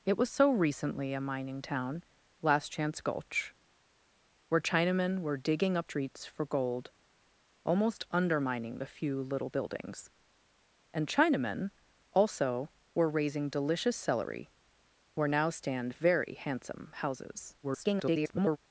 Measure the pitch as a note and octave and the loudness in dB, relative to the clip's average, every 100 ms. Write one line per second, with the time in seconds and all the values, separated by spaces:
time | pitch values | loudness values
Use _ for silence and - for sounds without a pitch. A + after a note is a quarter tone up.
0 | - - B3 - C#4+ A#3+ D#3 C#3 D3 C#3 | 0 2 0 4 6 6 2 2 -4 -4
1 | C3+ C3+ C#3 C3+ C3+ C3+ - C#3 B2+ D#3+ | -4 -4 -4 -4 -6 -8 -4 -2 -2 -6
2 | - _ _ _ D#3+ D3 - - D3+ - | -10 _ _ _ 2 2 2 -2 -2 -2
3 | - - - - - _ _ _ _ _ | -4 -4 -4 -6 -6 _ _ _ _ _
4 | _ _ _ _ _ E3 - E3 F3 F#3 | _ _ _ _ _ 0 2 2 2 2
5 | F#3 F#3+ D#3 C#3 C#3+ D#3+ F#3+ F3 - D3 | 0 -2 -2 -2 0 2 2 0 -2 -4
6 | C3+ - - - D3+ C#3 B2+ B2 - _ | -4 -8 -16 -8 -2 0 0 -2 -8 _
7 | _ _ _ _ _ _ - F3+ A3 - | _ _ _ _ _ _ 0 2 2 -2
8 | - F3 F3+ D#3 C3+ B2 A2+ A#2+ C3+ - | -2 0 2 2 0 -2 -4 -8 -10 -4
9 | D3+ C3+ C3 C3+ C3 C3+ G2+ - - - | -4 -2 -2 -4 -2 -4 -4 -6 -8 -12
10 | - _ _ _ _ _ _ _ _ E3 | -18 _ _ _ _ _ _ _ _ -4
11 | D3+ - E4 F#3+ A#2 G2 G3 _ _ _ | 0 4 4 4 0 -2 -6 _ _ _
12 | _ F#3 G#3+ - C3+ B2 C#3+ _ _ - | _ 4 4 2 0 0 -6 _ _ 2
13 | D#3+ D3+ D3 D3 D3 D3 C#3+ E3+ A#3+ A#3 | 2 2 0 -2 -2 -2 0 0 0 0
14 | - A#2+ D#2 A1+ - _ _ _ _ _ | 0 0 -2 -8 -12 _ _ _ _ _
15 | _ - D3 D3 D#3+ - - B2+ B2 - | _ -2 2 2 2 0 -4 -2 -4 2
16 | E3+ E3+ - - D3+ B2+ - - - - | 2 4 0 -6 -4 -4 -6 -12 -12 -6
17 | D3 C3 - - - - C#3 C3+ G#3 G3+ | -4 -4 -10 -14 -16 -10 -6 -2 -2 0
18 | - D#3+ D3+ - F#3+ D3+ _ | 2 0 0 0 0 0 _